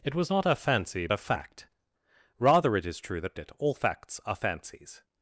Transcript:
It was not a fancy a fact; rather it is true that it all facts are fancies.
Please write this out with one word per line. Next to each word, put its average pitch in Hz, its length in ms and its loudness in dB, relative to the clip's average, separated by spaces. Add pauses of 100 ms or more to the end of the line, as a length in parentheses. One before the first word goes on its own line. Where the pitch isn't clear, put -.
It 143 120 -4
was 170 160 0
not 190 160 2
a 165 100 4
fancy 95 560 -2
a 101 60 2
fact; - 500 -6 (720)
rather 139 360 6
it 87 100 0
is 85 120 -6
true 87 220 -6
that 87 180 -8
it - 200 -14
all 143 160 0
facts - 500 -4
are 104 100 -4
fancies. - 680 -8 (200)